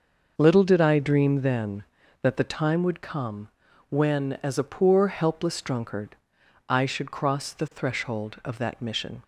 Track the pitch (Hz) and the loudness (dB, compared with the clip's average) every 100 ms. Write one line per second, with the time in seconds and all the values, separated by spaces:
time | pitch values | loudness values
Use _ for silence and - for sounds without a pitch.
0 | _ _ _ - 151 190 185 180 156 151 | _ _ _ 4 6 6 6 4 6 4
1 | 139 143 143 143 131 120 107 101 - _ | 2 2 4 2 0 -2 -4 -8 -12 _
2 | _ _ 131 - 131 - 156 165 180 170 | _ _ -2 0 -4 -2 0 0 -2 -4
3 | - 147 120 104 107 _ _ _ _ 143 | -8 -8 -6 -8 -14 _ _ _ _ 0
4 | 151 143 135 135 143 131 127 - 185 190 | 0 0 -2 -4 -4 -4 -4 2 4 4
5 | 196 - 160 160 170 - - 123 113 104 | 2 0 -2 0 -6 -4 -6 -6 -4 -8
6 | 104 - _ _ _ _ - 127 135 - | -10 -16 _ _ _ _ -2 0 0 -4
7 | 139 - 143 139 - - 156 - 135 - | -8 -4 -2 -2 -6 -10 -10 -6 -6 -4
8 | - 110 107 - - 117 113 - 117 107 | -6 -6 -8 -10 -12 -6 -6 -6 -8 -6
9 | - 120 | -8 -12